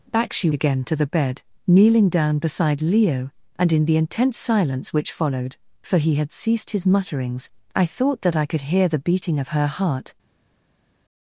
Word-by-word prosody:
Back 230 +1 -1
she 170 - +3
again 135 -3 -1
to 160 - -1
the 150 -1 0
bed, 140 -4 -2 0.2
kneeling 205 +2 +6
down 150 -3 +1
beside 155 -1 0
Leo, 160 - +1 0.3
and 175 -2 +2
in 155 -1 +2
the 160 -1 +2
intense 230 +11 +1
silence 170 - +1
which 150 -1 -1
followed 130 -5 -4 0.3
for 185 - -1
he 155 -2 +1
had 150 0 -3
ceased 225 -1 +2
his 200 -3 -3
mutterings 135 -10 -1 0.3
I 180 - +2
thought 260 +7 -2
that 180 -4 0
I 150 - +1
could 155 0 -4
hear 180 +7 +1
the 155 -3 -2
beating 175 0 -1
of 135 - -5
her 150 -1 0
heart. 150 -3 -4
160 Hz, 180 wpm, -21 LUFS, 145-190 Hz, 0.3 s, kneeling